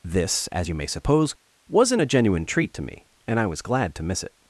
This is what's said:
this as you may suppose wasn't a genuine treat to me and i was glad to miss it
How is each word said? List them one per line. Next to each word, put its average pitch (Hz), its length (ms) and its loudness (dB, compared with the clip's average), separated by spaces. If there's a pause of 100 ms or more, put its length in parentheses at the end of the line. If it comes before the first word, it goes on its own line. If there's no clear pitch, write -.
this 85 440 0
as 85 220 -4
you 85 60 -4
may 73 120 -4
suppose 147 500 0 (320)
wasn't 233 340 4
a 165 60 4
genuine 107 400 4
treat - 300 -2
to - 60 -8
me - 260 -12 (200)
and 113 120 0
i 110 80 0
was 80 140 -6
glad 120 360 -2
to - 80 -8
miss 87 200 -4
it - 120 -14 (140)